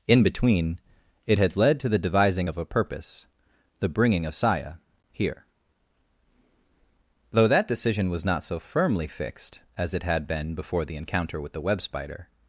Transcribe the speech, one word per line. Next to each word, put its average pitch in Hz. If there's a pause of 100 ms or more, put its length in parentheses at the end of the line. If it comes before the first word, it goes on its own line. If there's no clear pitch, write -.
In 120
between 87 (480)
it 107
had 95
led 131
to 127
the 107
devising 90
of 80
a 82
purpose - (540)
the 98
bringing 95
of 78
Saya 82 (360)
here - (1900)
though 113
that 160
decision 107
was 85
not 90
so 82
firmly 120
fixed - (180)
as 87
it 85
had 80
been 78
before 82
the 78
encounter 80
with 71
the 78
web 92
spider. 73 (200)